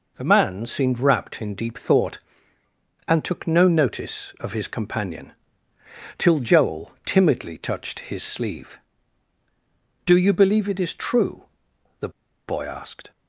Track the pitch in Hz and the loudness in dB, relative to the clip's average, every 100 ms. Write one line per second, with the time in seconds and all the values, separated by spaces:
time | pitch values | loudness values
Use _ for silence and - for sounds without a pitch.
0 | _ - 139 208 123 92 113 - 131 117 | _ -8 2 4 4 -2 -6 0 0 2
1 | 139 110 - - 107 98 117 - - 139 | 2 2 -2 -8 -8 -4 -6 -8 2 2
2 | 92 - _ _ _ _ _ _ _ _ | 2 -6 _ _ _ _ _ _ _ _
3 | - 160 - - - 165 185 160 139 - | -2 0 0 -6 0 2 4 4 2 -2
4 | 147 - - - 101 107 101 - 104 113 | -10 -12 -16 -10 -8 -6 -6 -6 -6 -4
5 | 98 78 71 _ _ _ _ _ - - | -6 -8 -14 _ _ _ _ _ -20 -20
6 | - - 175 156 117 170 110 78 80 _ | -20 -2 2 2 4 4 4 -2 -12 _
7 | - 190 175 123 85 82 - 98 - - | 0 4 4 2 -4 -8 -6 -6 -6 -14
8 | - 95 - - 113 78 65 - _ _ | -8 -8 -8 -6 -6 -6 -14 -20 _ _
9 | _ _ _ _ _ _ _ _ _ _ | _ _ _ _ _ _ _ _ _ _
10 | - 180 185 190 196 214 202 190 175 - | 2 4 4 4 4 4 0 -4 -4 -6
11 | - 247 175 - _ _ _ _ _ _ | -2 0 0 -4 _ _ _ _ _ _
12 | 98 _ _ _ - 78 73 69 - - | -10 _ _ _ -6 -6 -4 -10 -12 -18
13 | - _ | -20 _